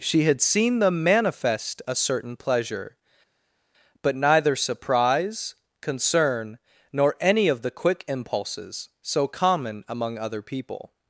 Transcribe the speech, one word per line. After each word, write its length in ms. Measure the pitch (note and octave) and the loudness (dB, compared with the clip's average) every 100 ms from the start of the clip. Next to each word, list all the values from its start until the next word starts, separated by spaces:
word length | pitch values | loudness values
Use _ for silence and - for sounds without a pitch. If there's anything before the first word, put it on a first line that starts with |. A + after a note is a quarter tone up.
She 220 | - D#3+ | 2 2
had 180 | D#3 C#3 | 4 2
seen 380 | - G#3 A#3 A#3+ | 2 2 2 2
them 240 | G3 E3+ | 2 2
manifest 800 | E3 G#3+ G#3+ - B2 A2 - - - | 2 2 2 -2 -2 -2 -6 -10 -6
a 60 | |
certain 420 | B2+ - B2+ A#2+ | -2 -2 -2 -6
pleasure; 640 | A#2+ - B2 A2+ G#2 G2 _ _ _ _ _ _ _ _ _ _ _ | -8 -2 -2 -2 -8 -10 _ _ _ _ _ _ _ _ _ _ _
but 140 | C#3+ C3 | -2 2
neither 380 | C#3+ D#3 D3 | 4 4 4
surprise, 1000 | C3 - A#2+ - B2 B2 C#3 F#3+ A3 - - _ _ | 0 -2 -4 0 2 4 2 -2 -6 -12 -12 _ _
concern, 760 | - C3 - E3+ D3 A#2+ A2 A2 _ _ _ | -8 -2 2 2 2 0 -6 -14 _ _ _
nor 240 | C#3 C#3+ - | 0 2 2
any 260 | F3 A3 F#3+ | 2 4 2
of 160 | B2 | 2
the 80 | B2 | -4
quick 320 | - F3 F#3 - | 0 0 0 -4
impulses 800 | C3 A#2 G#2+ G2+ - F#2 - - _ | -6 -4 -6 -4 -10 -10 -12 -14 _
so 280 | - D3+ C#3 | -4 0 0
common 560 | - F#3 F3+ A#2+ G#2+ - | 2 2 2 -2 -8 -10
among 320 | A#2+ A#2 A2+ | -6 -4 -4
other 240 | A2 G#2+ | -6 -8
people. 480 | - C3 - - - _ | -8 -10 -8 -12 -14 _